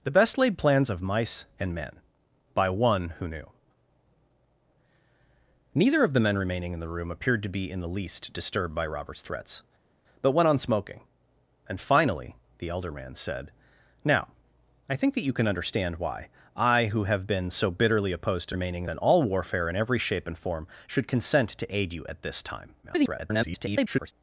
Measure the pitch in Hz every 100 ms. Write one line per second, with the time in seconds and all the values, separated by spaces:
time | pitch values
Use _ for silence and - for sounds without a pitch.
0 | 139 156 226 - 254 180 147 139 135 90
1 | 92 107 117 - - _ 95 85 69 -
2 | _ _ _ _ _ - 95 95 120 98
3 | 85 82 87 80 62 _ _ _ _ _
4 | _ _ _ _ _ _ _ _ _ _
5 | _ _ _ _ _ _ _ 135 233 320
6 | 220 127 110 101 92 90 87 87 82 85
7 | 85 87 - 117 101 95 92 92 85 95
8 | 90 - - 85 80 104 87 78 80 73
9 | 73 73 - 62 - - _ _ _ _
10 | _ _ 135 147 165 143 - 107 - -
11 | _ _ _ _ _ _ - 101 - 139
12 | 151 78 60 - _ _ 85 87 90 71
13 | 65 65 - 65 71 _ _ _ _ _
14 | 151 123 - _ _ _ _ _ - 135
15 | 277 262 139 123 110 90 - 110 90 85
16 | 82 53 - _ - - 120 120 113 107
17 | 98 101 98 98 90 - 101 85 113 107
18 | 98 85 - 90 - 92 90 87 87 80
19 | 113 175 120 95 87 92 85 92 110 120
20 | - 92 85 82 92 82 85 - - -
21 | - 123 - 147 113 - - 101 92 82
22 | - 80 82 - - - - - - 330
23 | 285 - - - 113 87 - 104 254 135
24 | - -